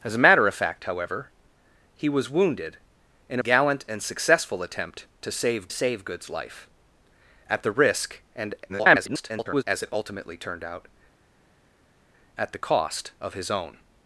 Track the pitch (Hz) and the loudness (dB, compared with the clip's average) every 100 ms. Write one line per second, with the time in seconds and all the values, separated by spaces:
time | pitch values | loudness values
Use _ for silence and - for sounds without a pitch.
0 | 113 113 156 185 104 - 87 - - 90 | -4 6 8 8 6 2 -4 -4 -6 -6
1 | 87 101 139 _ _ _ _ _ _ _ | -4 -6 -10 _ _ _ _ _ _ _
2 | 147 143 123 151 196 101 80 - _ _ | 0 0 0 2 2 0 -8 -12 _ _
3 | _ _ - 127 120 127 143 139 - 107 | _ _ -6 -4 4 6 6 0 -4 -8
4 | - 104 - 160 - 92 87 - 85 - | -6 -2 4 4 4 -4 -4 -6 -8 -10
5 | - _ - - 123 117 90 - 127 113 | -20 _ -8 -2 0 0 -4 -2 -2 -2
6 | 95 87 - 80 58 - - _ _ _ | -8 -10 -8 -8 -8 -16 -20 _ _ _
7 | _ _ _ _ - 107 117 107 135 - | _ _ _ _ -4 0 0 2 2 2
8 | - - _ - 107 - - 98 180 147 | -6 -12 _ -10 -10 -10 -10 0 4 4
9 | - 131 - 110 - 143 120 95 110 107 | 0 -8 -6 -6 -2 -2 0 -4 -2 -4
10 | 107 98 - 82 - 87 85 87 - _ | -4 -10 -10 -10 -8 -8 -8 -10 -14 _
11 | _ _ _ _ _ _ _ _ _ _ | _ _ _ _ _ _ _ _ _ _
12 | _ _ _ - 107 - - 131 78 - | _ _ _ -6 -6 -6 0 2 2 -6
13 | - _ 104 98 90 101 82 - _ _ | -10 _ -8 -6 -4 -4 -4 -14 _ _